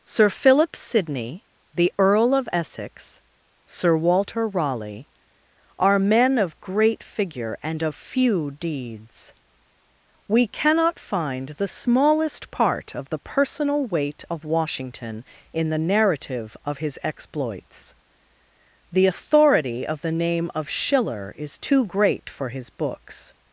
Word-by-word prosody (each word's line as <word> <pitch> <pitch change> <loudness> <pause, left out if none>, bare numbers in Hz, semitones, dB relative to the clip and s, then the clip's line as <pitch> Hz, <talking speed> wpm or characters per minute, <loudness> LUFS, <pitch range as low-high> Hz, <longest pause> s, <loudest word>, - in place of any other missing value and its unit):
Sir 215 -2 +4
Philip 270 - +5
Sidney, 155 - -2 0.3
the 175 0 +3
Earl 210 +6 +5
of 270 -3 +1
Essex, 170 -2 -5 0.5
Sir 170 -2 +2
Walter 190 +7 +1
Raleigh, 130 - -4 0.7
are 195 +1 +4
men 235 +6 +4
of 180 -7 -1
great 215 +3 +1
figure 135 - -5
and 160 +1 -4
of 155 -1 -1
few 215 - 0
deeds. 130 -8 -8 0.9
We 235 +3 +4
cannot 325 +8 +2
find 135 -8 -4
the 175 +7 -3
smallest 295 - +2
part - - -1
of - - -8
the - - -4
personal 285 +1 0
weight 150 - -3
of 170 -2 -6
Washington 130 -8 -3 0.3
in 160 -1 -1
the 155 0 -1
narrative 160 - 0
of 145 -1 -4
his 150 -2 -4
exploits. - - -6 1.0
The 185 +2 +5
authority 185 - +3
of 155 -2 -5
the 165 -1 -2
name 170 0 0
of 155 -2 -4
Schiller 120 - +1
is 150 -1 -7
too 270 -3 +3
great 200 +1 +1
for 135 -2 -6
his 125 0 -8
books. - - -7
170 Hz, 130 wpm, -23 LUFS, 145-225 Hz, 1.0 s, Philip